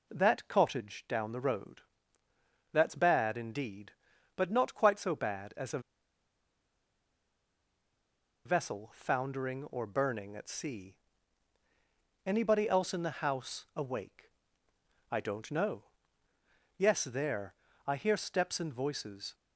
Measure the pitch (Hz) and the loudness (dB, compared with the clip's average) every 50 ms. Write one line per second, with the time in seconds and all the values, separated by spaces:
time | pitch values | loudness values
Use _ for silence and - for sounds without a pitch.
0 | _ _ - 156 185 214 233 - - _ - 208 165 - - 127 104 101 - - | _ _ -2 2 4 4 4 2 -6 _ 4 4 4 6 2 -6 -6 -6 -14 -14
1 | - - 127 113 107 110 113 127 127 139 117 98 - - - - - _ _ _ | -6 -4 -2 -2 -2 -2 -4 -2 0 0 0 0 -4 -12 -18 -20 -20 _ _ _
2 | _ _ _ _ _ _ _ _ _ _ _ _ _ _ - 151 160 - - 143 | _ _ _ _ _ _ _ _ _ _ _ _ _ _ 2 2 2 2 2 4
3 | 175 175 165 131 113 110 110 120 117 113 110 143 139 110 98 101 101 101 - _ | 6 6 6 6 4 2 0 -2 -6 -4 -4 -4 -4 -4 -6 -10 -16 -18 -20 _
4 | _ _ _ _ _ _ _ - 185 170 208 247 262 254 - - - 208 202 202 | _ _ _ _ _ _ _ -2 -2 2 2 2 2 0 0 6 6 6 6 6
5 | - 196 156 123 120 110 101 95 98 104 - - 131 123 - 131 123 _ _ _ | -2 -2 -2 0 -2 -2 -2 -4 -8 -12 -8 -8 -6 -4 -4 -6 -6 _ _ _
6 | _ _ _ _ _ _ _ _ _ _ _ _ _ _ _ _ _ _ _ _ | _ _ _ _ _ _ _ _ _ _ _ _ _ _ _ _ _ _ _ _
7 | _ _ _ _ _ _ _ _ _ _ _ _ _ _ _ _ _ _ _ _ | _ _ _ _ _ _ _ _ _ _ _ _ _ _ _ _ _ _ _ _
8 | _ _ _ _ _ _ _ _ _ 117 175 170 - - 113 101 107 - - - | _ _ _ _ _ _ _ _ _ 2 2 2 2 0 -8 -8 -8 -14 -20 -10
9 | - - 143 127 131 139 131 135 131 131 131 135 143 - - 127 113 104 92 135 | 0 0 0 2 0 -2 -4 -4 -4 -4 -4 -6 -8 -6 -6 -6 -6 -2 2 2
10 | 139 139 120 107 98 101 104 104 - - - - - 151 127 101 92 95 95 _ | 2 2 0 -2 -6 -8 -12 -12 -10 -10 -10 -8 -8 -8 -8 -8 -12 -16 -20 _
11 | _ _ _ _ _ _ _ _ _ _ _ _ _ _ _ _ _ _ _ _ | _ _ _ _ _ _ _ _ _ _ _ _ _ _ _ _ _ _ _ _
12 | _ _ _ _ _ 185 196 226 233 202 214 208 214 - 190 185 180 - - 175 | _ _ _ _ _ -2 0 0 4 4 4 2 4 4 2 2 2 0 -4 -2
13 | 170 165 131 - 156 147 135 131 120 - - - - _ _ - 143 123 131 110 | -2 -4 -4 -2 0 0 0 -2 -4 -10 -12 -12 -14 _ _ -6 -4 -2 -2 -4
14 | 90 - _ - - _ _ _ _ _ _ _ _ _ _ _ _ _ _ _ | -4 -6 _ -20 -20 _ _ _ _ _ _ _ _ _ _ _ _ _ _ _
15 | _ _ 117 113 104 110 101 107 110 - 143 156 190 214 131 104 - _ _ _ | _ _ -4 -2 0 -2 -4 -4 -6 -4 -2 0 0 0 -2 -8 -12 _ _ _
16 | _ _ _ _ _ _ _ _ _ _ _ _ _ _ _ - 185 214 202 - | _ _ _ _ _ _ _ _ _ _ _ _ _ _ _ 4 4 4 4 4
17 | - 131 113 131 147 151 123 101 101 95 _ _ _ _ _ _ _ - 143 131 | -2 -4 -2 -2 -2 0 -2 -4 -4 -8 _ _ _ _ _ _ _ -2 -2 0
18 | - 214 214 - - - - 180 180 - - - 170 156 123 120 131 147 143 - | 2 0 0 0 -2 -2 0 0 0 0 -2 -4 -4 -4 -4 -2 -2 -2 -2 -4
19 | - 107 101 98 - - - _ _ _ _ | -10 -10 -12 -10 -12 -14 -14 _ _ _ _